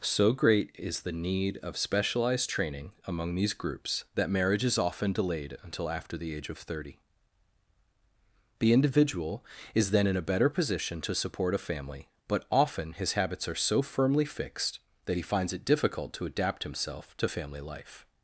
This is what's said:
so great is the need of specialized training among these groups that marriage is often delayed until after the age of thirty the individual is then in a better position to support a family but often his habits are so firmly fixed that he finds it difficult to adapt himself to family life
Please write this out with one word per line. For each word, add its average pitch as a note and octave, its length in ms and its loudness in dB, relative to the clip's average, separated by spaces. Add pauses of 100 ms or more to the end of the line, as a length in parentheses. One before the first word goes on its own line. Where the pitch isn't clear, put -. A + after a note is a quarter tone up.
so G#2 280 4
great A2 480 4
is F2 220 -4
the F2+ 100 -6
need F#2+ 460 0
of - 200 -8
specialized A#2+ 720 0
training D2 440 -4 (120)
among F2 300 -2
these G2 180 2
groups - 500 -4 (120)
that F#2 160 0
marriage G2 340 2
is A#2+ 140 2
often F#2+ 340 0
delayed E2 480 -2
until E2 300 -6
after E2 260 -6
the D#2+ 160 -4
age D2+ 160 -8
of F2+ 80 -8
thirty D2 400 -8 (1600)
the A2+ 160 6
individual B2+ 720 4 (300)
is G#2 160 4
then G2+ 160 6
in F#2+ 100 4
a E2+ 100 -2
better F#2+ 220 4
position B2+ 520 -2
to - 120 -4
support F2+ 400 0
a G2 60 0
family C#2 480 -6 (200)
but G#2 240 0
often A2 420 2
his - 200 -4
habits F#2+ 340 -2
are E2 80 -4
so A#2 280 2
firmly C#3 420 2
fixed - 540 -6 (260)
that F2+ 120 0
he E2+ 140 -4
finds F#2+ 220 2
it F#2 120 -8
difficult G2 480 0
to - 120 -4
adapt F#2 380 -2
himself - 540 -8
to - 120 0
family D2 320 -6
life - 460 -12 (180)